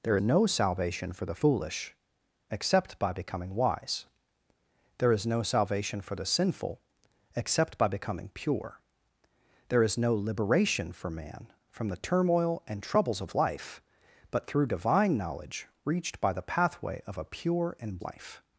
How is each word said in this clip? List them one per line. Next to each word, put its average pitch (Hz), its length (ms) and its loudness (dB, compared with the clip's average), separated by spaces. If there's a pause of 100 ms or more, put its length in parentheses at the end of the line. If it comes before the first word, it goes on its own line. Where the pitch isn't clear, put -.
There 190 160 4
no 143 260 4
salvation 90 680 0
for - 100 -6
the 92 100 -6
foolish - 600 0 (560)
except - 480 0
by 92 140 0
becoming 92 420 -6
wise. - 520 -2 (920)
There 123 140 4
is 104 140 2
no 113 180 2
salvation 104 580 0
for - 140 -8
the 92 100 -8
sinful - 540 -2 (560)
except - 420 0
by 113 80 6
becoming 98 480 -4
pure. - 460 -4 (880)
There 120 160 6
is 107 140 2
no 117 180 4
liberation 107 760 2
for - 200 -8
man 80 420 -10 (160)
from 113 180 -4
the 92 100 -4
turmoil 170 680 2
and 104 160 -6
troubles 120 400 2
of 92 140 -6
life - 440 -2 (520)
but - 160 -2
through 143 180 2
divine 127 500 2
knowledge 82 520 -6 (160)
reached 175 360 -4
by 98 120 4
the 92 100 -4
pathway 104 640 -2
of 98 100 -8
a 78 80 -4
pure 170 540 -2
and 98 220 -8
life. - 400 -12 (180)